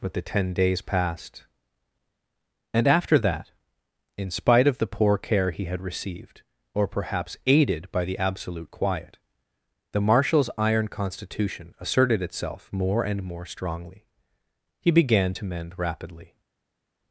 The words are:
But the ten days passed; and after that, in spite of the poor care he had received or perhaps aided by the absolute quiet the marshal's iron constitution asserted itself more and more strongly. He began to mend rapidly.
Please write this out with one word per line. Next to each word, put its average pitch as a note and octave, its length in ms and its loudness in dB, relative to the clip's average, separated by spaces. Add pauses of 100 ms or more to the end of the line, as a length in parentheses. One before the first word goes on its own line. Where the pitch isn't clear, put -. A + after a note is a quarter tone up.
But F#2+ 140 -6
the F2+ 80 -2
ten F#2 300 0
days F#2 280 2
passed; - 640 -4 (1300)
and A#2 140 4
after D#3 320 4
that, F2+ 320 -2 (680)
in G2 140 -4
spite B2 340 4
of C#3 140 2
the A2 80 -2
poor G#2 320 2
care F#2+ 320 0
he F#2+ 140 -6
had F2+ 140 -4
received F2+ 640 -10 (320)
or G#2 140 0
perhaps - 580 -4
aided C3 460 2
by F2+ 140 0
the F2+ 120 -4
absolute F#2 540 -4
quiet F2+ 460 -4 (760)
the G#2 100 0
marshal's B2 560 4
iron A2 300 0
constitution - 920 -6
asserted B2 420 2
itself - 500 -6
more G2 320 0
and G2+ 180 -2
more F2 240 -8
strongly. F2 600 -8 (760)
He - 80 4
began A2+ 440 4
to - 120 -6
mend E2+ 340 -6
rapidly. E2 560 -6 (760)